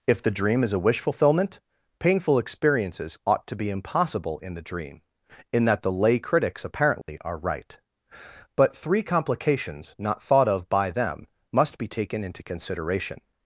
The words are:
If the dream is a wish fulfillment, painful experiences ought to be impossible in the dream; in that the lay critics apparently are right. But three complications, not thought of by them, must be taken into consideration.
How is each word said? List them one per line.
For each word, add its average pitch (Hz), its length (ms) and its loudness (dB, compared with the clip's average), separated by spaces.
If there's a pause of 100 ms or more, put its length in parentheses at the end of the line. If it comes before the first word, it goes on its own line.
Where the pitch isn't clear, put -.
If 117 160 2
the 110 80 2
dream 104 320 2
is 104 100 0
a 98 60 2
wish 107 200 2
fulfillment, 156 600 2 (400)
painful 170 400 2
experiences 107 880 -2
ought - 180 0
to - 100 -8
be 104 140 -4
impossible 98 680 -2
in 90 160 -10
the 82 60 -10
dream; 78 420 -10 (500)
in 120 120 4
that 110 180 2
the 95 80 2
lay 107 260 4
critics 123 480 -2
apparently - 560 -2
are 82 160 -6
right. 78 420 -6 (760)
But 135 200 4
three 202 280 -2
complications, 139 960 -2
not 104 200 -2
thought 135 280 4
of 95 220 -2
by 98 200 2
them, 85 380 -4 (240)
must 143 260 0
be 117 100 -6
taken 107 360 -4
into 92 180 -8
consideration. 87 800 -4 (240)